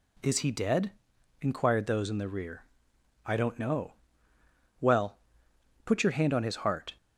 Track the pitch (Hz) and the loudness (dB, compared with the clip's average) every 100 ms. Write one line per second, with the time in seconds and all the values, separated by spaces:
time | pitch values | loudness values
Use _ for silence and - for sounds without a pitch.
0 | _ _ 139 139 147 110 98 147 196 - | _ _ -4 -2 -2 -2 0 0 -2 -8
1 | _ _ _ _ 139 127 127 113 107 107 | _ _ _ _ -4 2 2 2 2 -2
2 | 101 107 98 98 85 78 _ _ _ _ | -2 -4 -4 -6 -8 -12 _ _ _ _
3 | _ _ - 110 117 - 113 147 - _ | _ _ -4 0 0 -2 -4 -4 -6 _
4 | _ _ _ _ _ _ _ _ 127 117 | _ _ _ _ _ _ _ _ 4 4
5 | 101 - _ _ _ _ _ _ - 226 | 2 -10 _ _ _ _ _ _ -2 2
6 | 196 135 156 131 113 - 107 85 - - | 2 2 2 2 -2 -2 -2 -2 -8 -20
7 | _ | _